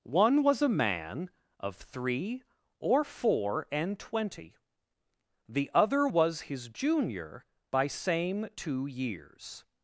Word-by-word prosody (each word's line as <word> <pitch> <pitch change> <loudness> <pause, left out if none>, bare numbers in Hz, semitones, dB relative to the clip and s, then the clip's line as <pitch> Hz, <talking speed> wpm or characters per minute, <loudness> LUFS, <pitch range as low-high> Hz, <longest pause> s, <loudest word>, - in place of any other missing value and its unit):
One 220 - +5
was 285 +1 +4
a 290 - +5
man 110 - 0 0.3
of 100 -1 -5
three 130 - -4 0.4
or 280 +4 +4
four 105 - 0
and 170 +7 -2
twenty, 210 - -5 0.9
the 140 +5 -1
other 280 +6 +5
was 165 - +3
his 130 -4 -7
junior 115 - -2 0.3
by 135 +1 +3
same 180 +8 -1
two 135 -4 -3
years. 130 -8 -8
160 Hz, 115 wpm, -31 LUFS, -, 0.9 s, One